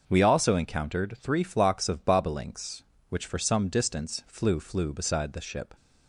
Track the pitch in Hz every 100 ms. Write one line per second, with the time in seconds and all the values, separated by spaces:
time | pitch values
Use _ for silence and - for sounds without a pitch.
0 | _ 92 101 151 - 90 80 78 76 87
1 | 101 113 - 156 180 - 98 95 - 82
2 | - 92 85 73 - - - - _ _
3 | _ - - 90 - 110 98 117 - 80
4 | 78 - _ - 113 80 - 95 80 69
5 | - 80 76 80 - - - - _ _